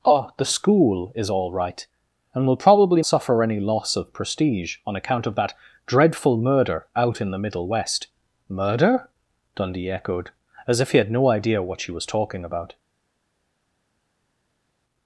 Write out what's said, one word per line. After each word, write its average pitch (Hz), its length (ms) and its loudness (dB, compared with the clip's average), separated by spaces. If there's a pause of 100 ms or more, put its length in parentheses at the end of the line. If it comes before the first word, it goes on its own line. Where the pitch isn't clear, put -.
Oh, 143 340 4
the 131 80 -2
school 110 680 2
is 104 140 -4
all 95 220 -2
right, 90 340 -6 (480)
and 131 140 0
will 131 100 2
probably 190 460 6
suffer 123 380 0
any 110 180 -2
loss 107 360 -2
of 90 180 -6
prestige 104 640 -2 (100)
on 104 100 -6
account 117 300 -4
of 110 80 -4
that 107 200 -2 (320)
dreadful 135 520 4
murder 117 480 0 (100)
out 120 240 0
in 101 120 -4
the 95 60 -6
Middle 95 300 -6
West" - 400 -4 (400)
"Murder?" 113 600 0 (460)
Dundee 92 340 -4
echoed, 90 400 -6 (360)
as 120 140 0
if 131 120 -2
he 143 60 4
had 104 120 2
no 127 180 2
idea 107 340 0
what 92 200 -8
she - 100 -10
was 85 140 -8
talking 104 380 -6
about. 85 300 -8 (2250)